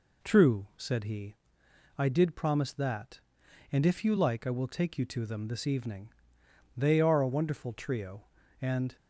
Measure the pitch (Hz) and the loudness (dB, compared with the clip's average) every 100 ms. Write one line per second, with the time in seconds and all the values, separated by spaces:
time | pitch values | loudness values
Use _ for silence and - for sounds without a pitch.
0 | _ _ - 214 156 104 101 _ - 123 | _ _ 4 8 8 6 -6 _ -4 -4
1 | 104 107 101 - _ _ _ _ _ - | -4 -8 -10 -16 _ _ _ _ _ -2
2 | 139 135 175 - 156 147 135 - 139 107 | 0 2 2 0 -2 0 -2 -4 -4 -4
3 | 120 - _ _ _ - - 139 165 180 | -10 -20 _ _ _ -20 -4 2 2 0
4 | 214 208 147 117 131 123 131 - 175 - | -2 2 0 0 -4 -4 -4 -2 -4 -2
5 | 127 120 110 110 107 117 147 135 117 98 | -6 -4 -6 -6 -6 -6 -4 -4 -4 -10
6 | 101 _ _ _ _ _ _ - 143 156 | -16 _ _ _ _ _ _ -2 2 4
7 | 160 156 131 139 156 147 123 110 - 120 | 4 4 2 0 -4 -4 -8 -10 -6 -6
8 | 95 98 - _ _ _ 131 131 127 - | -6 -14 -20 _ _ _ -4 -2 -4 -6